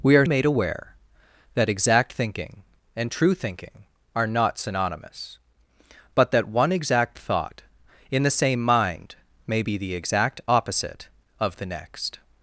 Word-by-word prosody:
We 135 +2 +8
are 140 -1 +8
made 135 -4 +2
aware 145 -7 -1 0.6
that 115 -3 +2
exact 115 +4 +4
thinking 105 -4 -6 0.3
and 115 +1 -4
true 170 +9 +3
thinking 100 - -10 0.3
are 115 0 +1
not 115 +1 0
synonymous, 95 -3 -6 0.8
but - - +5
that - - +2
one 120 +10 +2
exact 130 -10 +1
thought, - - -4 0.5
in 135 +1 +1
the 140 - +4
same 135 -4 +2
mind, 115 -9 +1 0.3
may 110 0 0
be 105 -2 -3
the 95 -2 -6
exact 85 -2 0
opposite - - 0 0.3
of - - -1
the - - -8
next. - - -8
115 Hz, 145 wpm, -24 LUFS, 105-135 Hz, 0.8 s, We